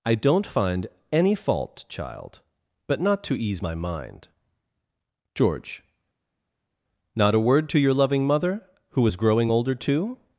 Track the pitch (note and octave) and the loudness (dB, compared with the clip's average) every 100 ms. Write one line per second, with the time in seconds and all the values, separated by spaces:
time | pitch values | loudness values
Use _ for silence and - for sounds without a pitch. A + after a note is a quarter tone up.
0 | A2+ A2+ C3+ F3+ G3+ C3 F#2+ F2+ F#2 _ | 0 0 2 0 0 -2 0 -2 -6 _
1 | _ D#3 F#3 G#3 - E2+ B1 - - - | _ 0 2 0 -2 -2 -4 -12 -16 -12
2 | C2+ G#1+ G1+ - _ _ _ _ - C3+ | -12 -12 -18 -20 _ _ _ _ 0 2
3 | G3 G3+ - B2 A2 F#2 E2+ E2 F2 E2 | 4 0 -2 -2 0 -2 -4 -4 -4 -6
4 | A#1 G1+ - _ _ _ _ _ _ _ | -8 -16 -20 _ _ _ _ _ _ _
5 | _ _ _ - A2 D2 - - _ _ | _ _ _ 0 0 0 -10 -20 _ _
6 | _ _ _ _ _ _ _ _ _ _ | _ _ _ _ _ _ _ _ _ _
7 | _ A2+ G#2 A2 A2+ C#3 D#3 D3+ C#3 C3+ | _ 0 2 4 4 2 2 0 2 2
8 | C3+ C#3 C#3 D3 F3 G#3 _ _ _ - | 2 0 0 0 0 -4 _ _ _ 0
9 | A2+ F2+ A2 A2 A#2 A#2 B2 B2+ - C#3+ | 0 2 2 2 2 0 0 -4 -2 -2
10 | G#3+ B3+ _ | -2 -10 _